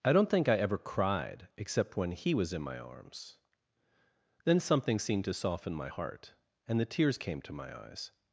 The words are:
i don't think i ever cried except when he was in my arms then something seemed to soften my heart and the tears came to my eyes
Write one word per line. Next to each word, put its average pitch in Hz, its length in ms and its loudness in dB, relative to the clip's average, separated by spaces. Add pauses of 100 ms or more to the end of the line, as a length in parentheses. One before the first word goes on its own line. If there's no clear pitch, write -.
i 131 100 4
don't 196 180 4
think 165 180 4
i 113 80 6
ever 98 220 0
cried - 680 -2 (100)
except - 380 -2
when 90 160 0
he 170 220 0
was 92 200 2
in 82 80 -4
my 65 180 -8
arms - 580 -16 (1080)
then 170 140 6
something 135 380 2
seemed 101 280 0
to 95 80 -2
soften 87 420 -4
my 69 140 -6
heart - 480 -10 (340)
and 117 100 2
the 113 60 2
tears 147 320 0
came 76 260 -6
to - 100 -12
my 69 240 -10
eyes - 360 -14 (200)